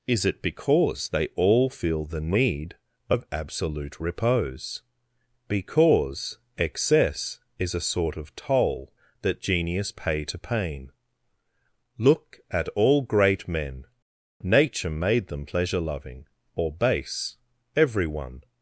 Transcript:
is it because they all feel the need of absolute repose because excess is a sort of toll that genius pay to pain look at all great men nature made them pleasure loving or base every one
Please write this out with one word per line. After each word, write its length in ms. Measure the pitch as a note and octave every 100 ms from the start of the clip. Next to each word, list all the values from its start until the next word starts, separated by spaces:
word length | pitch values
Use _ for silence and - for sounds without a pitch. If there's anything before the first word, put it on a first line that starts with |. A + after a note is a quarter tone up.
| -
is 180 | A2+
it 160 | F#2+ -
because 680 | F2+ - - D#3 C3+ B1 -
they 180 | D#2 D#2+
all 340 | - F#2 A#2 C3
feel 360 | - F2 D#2
the 160 | D2+ D#2
need 540 | D#2+ G2+ C3 D2 D#2 - _ _ _
of 160 | - -
absolute 680 | D#2 D2+ - E2+ D2 C#2+ -
repose 800 | E2 - A2+ B2+ C#2+ C2 - - _ _ _ _ _ _ _
because 920 | G#2 - - E3 G2+ C#2 C#2 - - _ -
excess 800 | E2 - - D3+ F#2+ - - - _ -
is 160 | F2+
a 60 | F2
sort 360 | - F2+ E2 D#2
of 180 | D2
toll 580 | - - C3 F#2 C2+ C2+ _ _ _
that 200 | F#2+ -
genius 500 | - F2+ E2+ F2+ G2+
pay 340 | - - D#2 D2
to 120 | -
pain 540 | - A#2 F2 C#2+ C2 _ _ _ _ _ _ _ _ _ _ -
look 420 | A#2 D#3+ _ - _
at 180 | F2+ E2+
all 320 | - A#2 C#3+
great 460 | B2 G#2+ G2 G2 -
men 380 | E2 C#2+ C2 - _ _ _ _ _
nature 480 | F#2 A#2 D#3 - E2+
made 380 | D#2 F2+ A2+ F#2
them 180 | D2
pleasure 360 | C#2+ F2 F2 F#2
loving 480 | D#2+ C#2+ C#2 B1+ - _ _
or 180 | - D#2+
base 680 | D#2 A#2+ F2 - - - - _ _ _ -
every 300 | D3+ G#2+ E2
one 380 | D2+ C2 C2 _ _